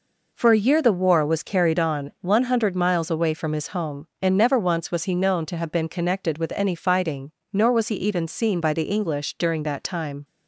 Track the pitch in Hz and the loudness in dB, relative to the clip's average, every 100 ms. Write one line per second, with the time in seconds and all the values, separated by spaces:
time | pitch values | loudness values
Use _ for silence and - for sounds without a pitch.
0 | _ _ _ _ 233 220 208 302 262 180 | _ _ _ _ 4 4 4 4 4 2
1 | 185 170 151 160 - 190 175 160 165 147 | 4 4 4 0 0 2 2 2 0 -2
2 | 139 _ 180 214 247 247 214 180 180 175 | -6 _ 0 0 2 0 0 0 0 0
3 | 160 160 165 156 160 151 - 185 160 143 | 0 0 0 0 -2 -4 -4 -6 -4 -6
4 | - _ 190 190 233 262 180 165 - 170 | -12 _ 0 4 4 2 2 -2 -2 -4
5 | - 180 190 180 160 165 165 165 160 - | -2 0 0 0 -4 -4 -2 -2 -4 -2
6 | 175 190 170 151 165 - 202 170 - 185 | -2 0 -2 -2 -4 0 -2 0 0 0
7 | 175 139 139 _ _ 196 226 240 214 208 | 0 -6 -10 _ _ 0 2 2 0 -2
8 | 208 185 165 - 226 180 156 156 160 214 | -2 -2 -4 -2 0 0 0 0 -2 -2
9 | 196 143 143 - 170 160 151 143 - 175 | -2 -4 -6 -4 -2 0 -2 -4 -6 -6
10 | 151 143 143 _ | -4 -8 -12 _